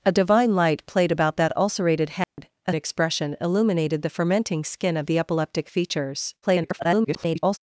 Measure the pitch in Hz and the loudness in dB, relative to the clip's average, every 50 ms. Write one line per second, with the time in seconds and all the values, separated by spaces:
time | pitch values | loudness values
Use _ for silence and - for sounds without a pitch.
0 | _ 196 175 196 185 175 208 233 247 233 202 185 170 165 151 - _ - - 196 | _ 2 2 2 4 4 4 4 4 4 2 2 2 2 2 -2 _ -2 0 2
1 | 180 165 165 156 160 156 - - 165 156 - - 185 208 - - 185 170 160 160 | 2 2 2 2 0 0 2 0 0 0 2 0 0 0 0 0 0 0 2 2
2 | 156 151 - 190 185 _ _ - - _ _ _ _ - 165 156 - - - - | -2 -4 -4 -6 -8 _ _ -20 -20 _ _ _ _ -4 -4 -4 -6 -6 -2 -2
3 | 165 165 - - 160 143 147 - - 170 180 202 226 220 185 165 156 151 160 151 | -2 -2 0 -4 -4 -4 -4 -4 -2 0 0 2 2 2 2 2 0 0 -2 -2
4 | 156 156 - - 170 170 185 214 226 - 180 156 151 - - _ - 185 170 156 | -4 -6 -4 -2 0 2 2 0 0 -2 -4 -4 -6 -8 -8 _ -2 -2 -2 -2
5 | 147 156 160 165 160 - 170 160 156 - - 165 147 - - 180 180 - - 160 | -2 0 0 0 0 0 -2 -2 -2 -2 -4 -6 -6 -4 -4 -4 -4 -2 -4 -6
6 | 139 135 139 - - - - _ _ 202 185 180 165 - - - - 165 202 214 | -4 -6 -6 -8 -10 -10 -12 _ _ 2 2 2 0 -4 -6 -4 0 0 2 2
7 | 226 - 147 - - 170 160 165 - 190 202 - _ _ | 0 0 -4 -4 -2 -4 -2 0 0 -2 -2 -2 _ _